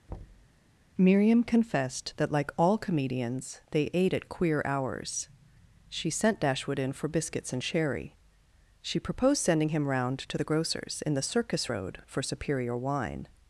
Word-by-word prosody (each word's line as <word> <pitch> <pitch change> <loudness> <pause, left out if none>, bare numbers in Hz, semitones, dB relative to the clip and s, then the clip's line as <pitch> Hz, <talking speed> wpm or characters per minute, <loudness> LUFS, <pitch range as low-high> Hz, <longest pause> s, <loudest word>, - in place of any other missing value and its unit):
Miriam 205 +5 +7
confessed 220 - 0
that 150 -2 0
like 145 -1 0
all 180 +6 +5
comedians 130 - -3
they 150 -2 +1
ate 185 +2 +3
at - - -2
queer 160 -6 +1
hours; 135 -4 -3 0.6
she - - -3
sent 205 +7 +2
Dashwood 140 -1 0
in 135 0 -1
for 155 +2 -5
biscuits 160 -3 -3
and 125 - -2
sherry 150 -4 -2 0.7
she 170 - -2
proposed 265 +9 +2
sending 155 -4 +3
him 150 -3 0
round 130 0 0
to - - -3
the 150 - -2
grocer's 155 +1 -1
in 150 - +1
the 135 - -1
Circus 230 -4 0
Road 95 -3 -6
for 140 - -4
superior 125 -4 -3
wine. 140 +3 -4
150 Hz, 150 wpm, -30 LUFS, 135-175 Hz, 0.7 s, Miriam